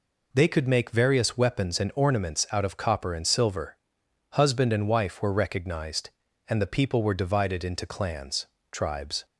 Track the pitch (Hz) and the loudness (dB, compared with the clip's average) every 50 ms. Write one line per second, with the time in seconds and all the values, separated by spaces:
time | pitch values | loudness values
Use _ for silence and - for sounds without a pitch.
0 | _ _ _ _ _ _ - 127 156 175 - 165 135 127 127 123 117 - - 113 | _ _ _ _ _ _ 2 4 4 4 4 0 2 4 2 2 2 2 2 2
1 | 120 135 139 131 117 - - - 123 120 - - 98 90 87 - 101 98 - 139 | 4 4 4 2 2 0 2 2 2 2 2 -2 -4 -2 -2 -2 -2 -2 0 0
2 | 139 143 135 107 95 82 76 - - - - 104 98 95 - - - 117 107 95 | 2 2 2 0 -2 -2 -2 -4 -4 -2 0 -2 -2 -2 -4 -2 0 0 0 0
3 | - 92 87 80 82 - - - 120 107 92 82 73 - - _ _ _ _ _ | 0 -4 -4 -2 0 0 2 2 2 0 0 -4 -8 -8 -12 _ _ _ _ _
4 | _ _ _ _ _ _ - - 147 143 123 123 131 120 110 104 104 104 113 117 | _ _ _ _ _ _ 2 2 4 4 4 2 2 2 2 0 2 2 2 2
5 | 104 90 - - - 104 98 104 98 - - 98 87 90 85 80 78 80 - - | 0 -2 -4 -2 -2 0 2 2 0 0 -2 -6 -6 -6 -6 -6 -6 -6 -6 -8
6 | - - _ _ _ _ _ _ _ - 113 107 101 - - - 139 - - 120 | -8 -8 _ _ _ _ _ _ _ -4 0 0 0 0 0 0 0 2 2 0
7 | 107 107 98 90 98 87 104 101 101 95 92 87 87 90 90 - 90 - - - | 2 2 0 0 0 0 2 0 2 0 -2 -4 -4 -4 -4 -6 -8 -10 -6 -4
8 | 104 87 82 71 69 69 - - - _ _ _ _ _ - - 101 80 73 71 | -4 -4 -4 -8 -8 -6 -8 -8 -8 _ _ _ _ _ -6 -4 -4 -2 -2 -6
9 | 73 73 - - - _ _ | -6 -6 -8 -8 -8 _ _